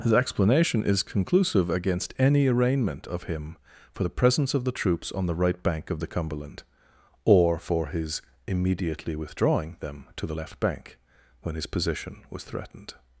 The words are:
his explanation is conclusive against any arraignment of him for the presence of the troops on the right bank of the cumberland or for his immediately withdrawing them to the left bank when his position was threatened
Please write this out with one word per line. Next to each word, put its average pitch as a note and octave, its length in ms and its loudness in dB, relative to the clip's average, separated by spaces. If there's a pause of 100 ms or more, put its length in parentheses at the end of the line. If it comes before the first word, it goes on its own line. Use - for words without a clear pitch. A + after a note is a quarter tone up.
his A2+ 100 4
explanation A#2+ 680 2
is G2 200 2
conclusive G2+ 640 2
against F2+ 480 -2
any C#3+ 300 4
arraignment B2 580 2
of F2 180 -6
him D#2 340 -6 (360)
for - 100 -2
the F2+ 80 2
presence B2+ 460 2
of B2+ 80 0
the B2 80 0
troops - 400 -2
on F#2+ 160 -2
the E2+ 80 0
right F2+ 260 2
bank D#2+ 300 -2
of D#2 80 -2
the D#2+ 80 -2
cumberland D2+ 560 -6 (640)
or F2 340 6
for E2 280 -2
his D#2+ 340 -6 (260)
immediately F2+ 680 -2
withdrawing D#2+ 680 -2
them D2 340 -10
to - 100 -6
the D#2+ 100 -4
left D#2 280 -8
bank - 380 -4 (420)
when D#2 140 -6
his D#2 120 -6
position - 600 -4
was - 160 -12
threatened - 500 -12 (260)